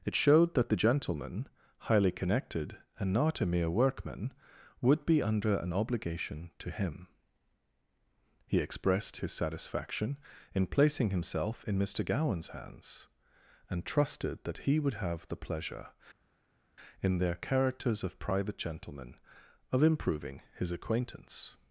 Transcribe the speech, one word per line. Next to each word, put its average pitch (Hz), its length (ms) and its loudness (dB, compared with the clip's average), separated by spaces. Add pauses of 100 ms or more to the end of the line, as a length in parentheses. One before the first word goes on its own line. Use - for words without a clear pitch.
It - 120 -4
showed 165 400 6
that 123 140 4
the 110 60 6
gentleman, 95 720 0 (320)
highly 98 320 4
connected, 90 680 -2 (200)
and 92 160 0
not 143 280 2
a 104 40 2
mere 87 240 2
workman, 107 640 -2 (480)
would 143 240 4
be 160 160 4
under 107 360 2
an 87 160 -2
obligation 85 840 -2
to 87 120 -8
him. 90 360 -4 (1400)
He 95 120 2
expressed - 580 0
his - 140 -4
satisfaction 82 840 -4 (360)
in 95 140 2
placing 139 440 2
himself 90 540 -2
in 101 120 0
Mister 98 260 0
Gowan's 110 460 -2
hands, - 580 -12 (600)
and 90 160 -2
trusted - 580 -2
that 85 160 -6
he 151 200 2
would 139 160 -2
have 87 320 -4
the - 100 -6
pleasure, 78 520 -8 (1120)
in 92 180 2
their 87 160 2
characters 131 680 0
of - 160 -6
private 98 380 -2
gentlemen, 71 640 -8 (520)
of 131 120 4
improving 76 580 0 (160)
his 87 160 -2
acquaintance. - 840 -4 (140)